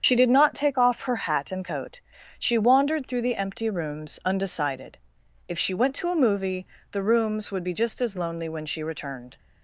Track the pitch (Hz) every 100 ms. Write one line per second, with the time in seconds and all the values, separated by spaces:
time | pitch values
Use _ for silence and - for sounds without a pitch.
0 | - 247 247 262 294 - 285 269 247 240
1 | - 233 - 151 - 185 185 147 127 -
2 | _ - - - - 233 220 262 277 311
3 | 262 247 240 240 196 - 226 190 156 151
4 | 151 - 185 190 190 - 147 135 123 -
5 | _ _ _ _ - 170 - 185 269 269
6 | 349 349 240 202 190 185 - - _ 202
7 | 196 233 220 214 208 196 175 170 226 -
8 | 240 185 170 170 165 160 151 160 156 156
9 | 143 131 123 - _ _